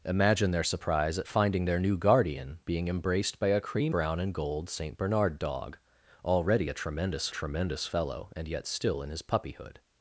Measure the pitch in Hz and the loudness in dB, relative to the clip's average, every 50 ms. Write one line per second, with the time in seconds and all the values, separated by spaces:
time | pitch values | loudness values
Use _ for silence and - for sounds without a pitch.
0 | _ 92 92 98 98 104 110 - 104 92 87 85 80 - - 90 - - 80 76 | _ 0 2 4 4 4 6 4 4 2 2 0 0 0 -4 -2 0 0 2 2
1 | 76 78 82 92 - - - 110 104 101 92 92 90 87 87 87 92 98 101 87 | 2 0 0 -2 -4 0 2 2 2 4 2 2 2 2 2 2 2 2 0 2
2 | 92 101 117 135 104 82 71 67 65 67 82 87 _ - 85 82 87 87 90 90 | 6 6 6 6 4 2 -2 -6 -8 -10 -12 -10 _ -2 -2 0 0 -2 -2 -2
3 | 78 95 90 98 101 - - _ 104 98 101 104 - - - 107 143 156 165 87 | 0 0 0 2 0 -2 -2 _ 2 4 4 2 2 0 -2 0 0 2 2 2
4 | 78 80 80 85 92 98 85 82 73 73 73 76 85 85 - - 85 78 - - | 2 2 0 0 -2 -2 -2 -2 -2 -2 -2 -4 -4 -6 -6 -6 -6 -8 -4 -4
5 | 95 95 110 107 104 90 76 76 80 73 67 64 - - 76 - _ _ _ _ | -2 0 2 4 2 2 2 -2 -4 -2 -2 -4 -6 -8 -12 -16 _ _ _ _
6 | _ _ - _ - - 92 90 82 92 107 107 90 71 69 - - 82 73 76 | _ _ -20 _ 0 2 2 4 4 4 4 4 2 -2 -4 -6 -6 -4 -2 -2
7 | 90 95 82 - - - - - - 76 71 85 92 90 73 - - - - 87 | -2 -2 -2 -4 -4 -6 -6 -6 -6 -4 -2 0 0 -2 -2 -4 -6 -2 -2 -2
8 | 80 69 62 - - - - - 80 78 80 76 - - - - - 113 78 67 | -2 -2 -4 -8 -10 -10 -8 -8 -6 -4 -6 -6 -6 -6 -6 -2 0 0 0 0
9 | 71 71 78 80 - - 120 110 - 69 - - - - - - _ _ _ _ | -4 -6 -8 -8 -4 -2 -2 -2 -2 -4 -12 -12 -14 -16 -16 -20 _ _ _ _